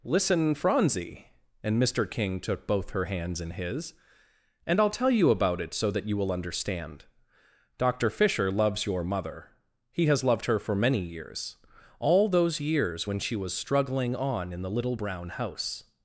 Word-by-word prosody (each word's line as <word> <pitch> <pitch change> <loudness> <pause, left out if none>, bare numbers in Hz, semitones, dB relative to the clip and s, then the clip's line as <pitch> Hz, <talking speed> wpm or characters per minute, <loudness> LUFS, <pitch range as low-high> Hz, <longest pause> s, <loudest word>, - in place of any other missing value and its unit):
"Listen, 175 -5 +3
Phronsie," 145 - +1 0.3
and 110 +1 0
Mister 125 -3 +2
King 95 -2 -2
took - - -4
both 100 -2 -1
her 95 -3 -2
hands 90 -2 -4
in 85 -1 -7
his, 90 0 -6 0.7
"and 175 +4 +2
I'll 210 -1 +6
tell 255 +5 +2
you 220 -8 +6
about 90 -1 +2
it - - -6
so 105 -2 +1
that 105 0 -3
you 105 -1 -1
will 100 -2 0
understand. 90 -3 -4 0.7
Doctor 125 -2 +2
Fisher 195 - +2
loves 105 +1 +1
your 90 -3 -1
mother; 90 -2 -5 0.4
he 170 +2 +1
has 145 -3 +4
loved 120 -4 +2
her 115 -3 +3
for 105 0 -3
many 120 +2 +3
years 85 -2 -8 0.4
all 190 +8 +5
those 170 -3 +3
years 145 - 0
when 100 0 -3
she 115 - -2
was 95 -3 -4
struggling 130 +4 0
on 120 -10 -3
in 90 +1 -7
the 95 - -5
little 120 +3 -1
brown 95 -7 -5
house. - - -5
105 Hz, 175 wpm, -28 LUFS, 90-140 Hz, 0.7 s, I'll